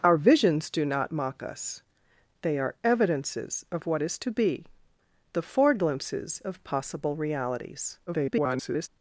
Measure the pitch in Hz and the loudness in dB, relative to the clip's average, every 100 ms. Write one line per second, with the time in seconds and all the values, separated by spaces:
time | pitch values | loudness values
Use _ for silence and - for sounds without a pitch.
0 | 175 165 165 311 196 151 - - 147 139 | 6 6 8 8 6 2 -2 -2 0 0
1 | - 156 135 135 - - - - _ _ | -2 -2 -4 -6 -10 -8 -10 -12 _ _
2 | _ _ _ _ 170 143 131 - 233 240 | _ _ _ _ -2 0 -2 0 0 4
3 | 196 147 139 - - - - 170 - 156 | 2 2 -2 -8 -8 -10 -6 -6 -2 -2
4 | 156 - 254 220 208 135 - - _ _ | -2 -4 -4 0 0 0 -10 -20 _ _
5 | _ _ _ 170 - - 285 233 165 139 | _ _ _ -6 -2 4 4 4 0 0
6 | - 135 - - 196 185 - 135 - 151 | -4 -6 -6 -8 -10 -10 -4 -4 -4 -6
7 | 147 151 151 147 127 123 - - - - | -4 -2 -2 -2 -2 -4 -8 -10 -12 -10
8 | - 160 139 - 143 131 - 151 - _ | -4 -2 0 2 0 -2 -2 -4 -6 _